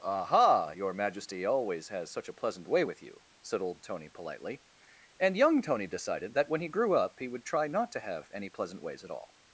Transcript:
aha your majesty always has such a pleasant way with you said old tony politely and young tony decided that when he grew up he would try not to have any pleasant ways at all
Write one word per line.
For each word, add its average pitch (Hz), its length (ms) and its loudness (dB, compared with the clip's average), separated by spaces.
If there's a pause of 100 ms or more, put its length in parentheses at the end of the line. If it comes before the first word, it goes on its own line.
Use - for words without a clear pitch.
aha 98 680 6
your 92 240 -2
majesty 95 520 -2
always 104 440 0
has 90 220 -6
such - 180 -8
a 113 40 -12
pleasant 92 340 -6
way 156 180 2
with - 180 -4
you - 240 -20 (160)
said 104 200 -4
old 87 220 -6
tony 82 260 -8
politely 80 540 -10 (560)
and 190 160 2
young 285 260 6
tony 110 260 0
decided 90 480 -4
that 147 140 4
when 156 120 0
he 170 80 -6
grew 190 260 2
up 101 240 2
he 131 80 -6
would 123 180 -8
try 156 220 0
not 202 260 -2
to 127 60 -6
have 87 340 -6
any 98 160 -8
pleasant 92 340 -6
ways 76 200 -8
at 90 80 -14
all 64 260 -10 (180)